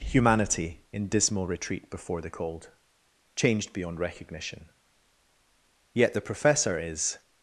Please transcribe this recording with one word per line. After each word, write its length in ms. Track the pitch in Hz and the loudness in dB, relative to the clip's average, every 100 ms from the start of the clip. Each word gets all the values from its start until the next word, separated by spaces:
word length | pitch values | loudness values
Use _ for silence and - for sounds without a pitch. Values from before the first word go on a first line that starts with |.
Humanity 800 | - 135 120 110 101 - 82 - _ | 4 6 6 6 4 0 -2 -8 _
in 160 | 104 98 | -6 0
dismal 400 | 107 - 101 90 | 2 2 0 -2
retreat 420 | 87 - 98 - | -4 -4 -6 -8
before 300 | 90 - 87 | -14 -6 -6
the 120 | 80 | -6
cold, 420 | - 82 82 - _ _ _ _ _ _ | -6 -8 -8 -16 _ _ _ _ _ _
changed 400 | - 131 107 - | 2 2 2 -2
beyond 240 | 101 87 82 | -8 -8 -4
recognition. 720 | 85 - - 80 - 85 82 _ _ _ _ _ _ _ _ _ _ _ _ | -4 -4 -14 -10 -10 -12 -18 _ _ _ _ _ _ _ _ _ _ _ _
Yet 220 | 117 117 | 2 2
the 60 | 107 | 2
Professor 580 | - 107 147 147 110 85 | -4 2 2 4 0 -2
is 400 | 82 80 - - _ _ | -4 -4 -6 -6 _ _